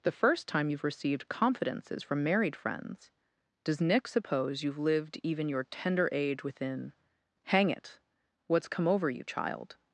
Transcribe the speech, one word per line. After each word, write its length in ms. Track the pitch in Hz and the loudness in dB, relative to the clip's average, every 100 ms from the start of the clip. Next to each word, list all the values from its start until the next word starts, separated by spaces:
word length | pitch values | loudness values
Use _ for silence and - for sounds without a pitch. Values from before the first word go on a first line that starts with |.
"The 80 | 175 | 0
first 360 | - 233 339 - | 4 4 4 0
time 220 | 156 147 | 0 0
you've 160 | 147 | 0
received 440 | 147 - 143 139 - | -4 -2 -2 -2 -4
confidences 720 | - 233 254 - - - - | 0 2 2 -2 -4 -6 -8
from 220 | - 143 | -2 0
married 320 | 147 202 190 - | 2 2 0 -2
friends. 560 | - - - 190 - _ _ _ _ _ | -6 -6 -8 -14 -18 _ _ _ _ _
Does 160 | - 151 | -2 2
Nick 280 | 165 226 - | 4 2 2
suppose 540 | 233 - 139 135 139 | -4 0 -2 0 -2
you've 160 | 143 143 | -4 0
lived 420 | 151 156 156 - | 2 2 -2 -6
even 260 | 165 156 151 | -4 -2 -2
your 160 | 135 | -2
tender 440 | 131 - 180 185 180 | -4 -4 0 2 2
age 300 | 143 143 135 | 0 -2 -2
within... 500 | 143 - 135 131 131 _ _ _ _ _ | -6 -6 -6 -6 -10 _ _ _ _ _
Hang 260 | - 190 196 | 2 4 4
it, 300 | - - - _ _ _ _ - | 0 -8 -20 _ _ _ _ 0
what's 220 | 165 - | 0 2
come 200 | - 170 | 0 2
over 220 | 202 160 | 2 0
you, 140 | 123 | -4
child?" 520 | - - 82 - - - _ | -6 -4 -4 -6 -10 -18 _